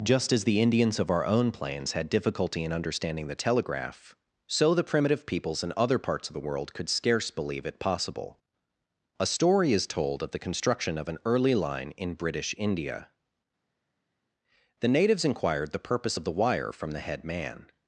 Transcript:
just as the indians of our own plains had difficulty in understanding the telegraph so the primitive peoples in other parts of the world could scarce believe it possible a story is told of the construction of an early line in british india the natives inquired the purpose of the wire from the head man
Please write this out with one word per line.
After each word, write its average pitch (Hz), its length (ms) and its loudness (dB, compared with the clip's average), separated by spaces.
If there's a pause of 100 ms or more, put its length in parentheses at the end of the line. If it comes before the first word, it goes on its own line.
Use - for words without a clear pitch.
just 127 320 2
as 107 120 0
the 104 140 4
indians 117 400 4
of 90 120 0
our 85 140 2
own 120 260 2
plains 71 400 -6
had 80 180 -4
difficulty 98 540 0
in 80 100 -2
understanding 80 540 -4
the 71 80 -8
telegraph 71 800 -2 (320)
so 156 260 2
the 170 100 2
primitive 147 440 2
peoples 82 360 -2
in 87 140 -4
other 123 220 2
parts 80 280 -2
of 76 60 -12
the 76 60 -6
world 71 340 -6
could 85 160 -6
scarce 117 400 0
believe 71 380 -4
it 73 100 -8
possible 85 640 -4 (800)
a 95 80 2
story 175 460 4
is 92 120 4
told 71 380 -2
of 76 80 -8
the - 80 -6
construction 92 580 -2
of 78 100 -4
an 82 160 -8
early 127 300 4
line 71 440 0
in 90 180 -4
british 78 420 -4
india 85 520 -2 (1700)
the 120 80 2
natives 175 360 4
inquired 80 480 0
the - 140 -6
purpose 120 320 0
of 85 80 -4
the 85 80 -2
wire 85 400 2
from 80 220 -6
the 73 80 -6
head 71 240 -8
man 80 440 -6 (180)